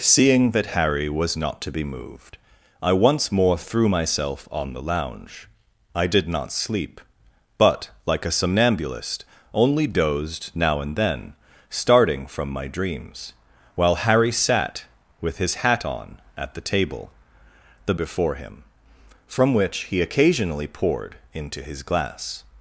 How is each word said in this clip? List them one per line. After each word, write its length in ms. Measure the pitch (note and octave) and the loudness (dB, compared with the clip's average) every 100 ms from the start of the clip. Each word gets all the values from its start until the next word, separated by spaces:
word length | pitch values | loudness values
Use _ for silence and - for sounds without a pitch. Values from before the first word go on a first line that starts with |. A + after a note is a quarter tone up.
Seeing 460 | - - C3+ B2+ B2 | 4 6 6 6 4
that 280 | A2 G2+ F#2 | 2 0 0
Harry 320 | D#2 D2 D2+ | 2 0 -2
was 280 | D2+ E2+ D#2+ | -2 -2 -2
not 240 | D2+ - | -4 -6
to 100 | - | -8
be 120 | D#2 | -6
moved, 560 | D2 B1+ A#1+ A1+ - - _ _ _ _ | -6 -8 -12 -16 -20 -20 _ _ _ _
I 100 | F2 | 0
once 400 | F#2+ A#2 D3 - | 4 4 4 0
more 240 | G2 F#2 | 4 4
threw 320 | E2+ - A2+ A2+ | 2 -2 0 2
myself 640 | F2+ D#2+ - C#2+ C#2 - | 2 0 -2 -4 -6 -8
on 220 | D2+ C#2 | -8 -6
the 80 | B1+ | -8
lounge. 680 | D2 F2 C#2 G#1 G1+ - - _ _ _ _ | -4 -4 -4 -10 -16 -20 -20 _ _ _ _
I 140 | E2+ F2 | -2 2
did 200 | G2 D#2+ | 2 2
not 240 | E2 C2 | -4 -4
sleep; 480 | - - G#2+ D2 - - _ _ _ _ - | -6 -4 -4 -4 -10 -20 _ _ _ _ 4
but, 320 | G#2 C#2 - - - | 4 4 -10 -8 -2
like 180 | D#2+ | -2
a 60 | E2+ | -2
somnambulist, 920 | - F2+ G2 A#2+ F#2 D2 A#1+ - - - _ _ | -2 0 2 2 0 -4 -8 -10 -12 -14 _ _
only 320 | G2+ B2+ D3 | 0 2 2
dozed 640 | D3 F#2 D#2 D2 D#2 E2 - | 0 2 2 0 -4 -8 -10
now 260 | E2 E2 D2 | 0 0 0
and 140 | C#2+ | -4
then; 380 | D2+ G#2+ C2 G1+ - _ _ _ | -2 -2 -2 -8 -20 _ _ _
starting 560 | - - B2 G2+ C#2 | -4 4 6 6 0
from 240 | C#2 - C#2+ | -6 -8 -6
my 180 | C2+ C2+ | -6 -8
dreams; 680 | F2 F#2+ C#2 - - - _ _ _ _ | -4 -4 -6 -10 -16 -18 _ _ _ _
while 220 | - F2 E2+ | 0 2 2
Harry 340 | A2+ A2+ A#2 | 4 4 4
sat, 540 | A2+ - A2+ C#2+ - - _ _ _ | 0 0 0 0 -8 -18 _ _ _
with 180 | E2 - | -6 -2
his 160 | F2+ - B2 | -4 0 0
hat 180 | A#2 | 0
on, 340 | D2+ A#1 G1+ - - - | -2 -6 -10 -20 -20 -12
at 180 | C2+ | -10
the 60 | - | -10
table; 500 | - G2 E2 B1 G1+ - _ _ - _ _ _ | -2 0 0 -4 -12 -20 _ _ -20 _ _ _
the 100 | - E2+ | -4 -2
before 380 | D#2+ - E2 | -2 0 -2
him; 280 | C#2 G#1+ G#1+ - _ _ - - _ _ | -2 -12 -18 -20 _ _ -20 -20 _ _
from 260 | - C3+ | 2 4
which 340 | A#2 F#2+ - - | 4 2 -2 -2
he 100 | F#2 | 0
occasionally 680 | E2+ C#3 D#3 D3 F#2 D2 D2+ | 0 4 4 4 -2 -4 -6
poured 480 | - F#2 C2 G1+ - - | 0 0 0 -6 -14 -14
into 280 | D#2+ D2 D2 | -10 -10 -10
his 200 | C2+ C#2+ | -10 -12
glass. 640 | - F2 B1+ - - - - - | -2 -2 -2 -8 -12 -12 -16 -20